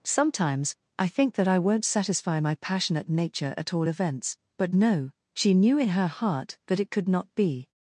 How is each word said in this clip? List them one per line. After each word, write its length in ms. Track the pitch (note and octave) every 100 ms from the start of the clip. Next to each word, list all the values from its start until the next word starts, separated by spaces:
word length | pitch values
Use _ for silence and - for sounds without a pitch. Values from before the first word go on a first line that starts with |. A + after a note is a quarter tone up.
Sometimes 720 | - - D4+ - D#3+ C#3 C#3+ - _ -
I 100 | F#3
think 280 | - C4+
that 120 | - F#3+
I 120 | F#3
won't 260 | F3+ A3
satisfy 540 | - A3 G3 F3 - D#3+
my 160 | D3+
passionate 540 | D3+ - F#3+ - D3+ -
nature 440 | E3 E3 - C#3 -
at 160 | D#3+
all 160 | E3+ D#3+
events....' 500 | D#3+ F3+ C3 - - _ -
But 180 | F3+
no, 380 | F#3 A3+ F3 C3+ _ _
she 200 | - G#3
knew 240 | F#3 G#3+ D4
in 120 | A#3+
her 160 | F3 F3+
heart 520 | - A3 C#3 - - -
that 140 | F#3
it 100 | G3
could 180 | G#3+ F#3
not 260 | F#3 -
be. 340 | - F#3+ B2+ C3 _